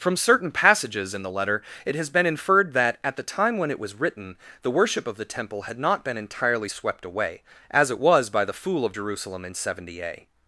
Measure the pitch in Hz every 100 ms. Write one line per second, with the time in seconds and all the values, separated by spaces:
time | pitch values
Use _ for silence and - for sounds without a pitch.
0 | 180 180 - 254 170 - 185 208 127 104
1 | 95 98 95 95 98 107 - - - 151
2 | 151 175 175 151 - 190 190 127 120 -
3 | 139 - - - 220 220 156 135 104 104
4 | 165 - 95 92 - - 123 139 214 -
5 | 120 104 107 - 110 104 101 117 156 196
6 | 139 113 107 - 123 120 101 - 113 -
7 | 90 92 95 82 _ - _ 143 143 110
8 | 147 160 110 107 98 - 190 175 113 104
9 | 104 101 101 92 92 92 104 90 87 85
10 | 85 - _ _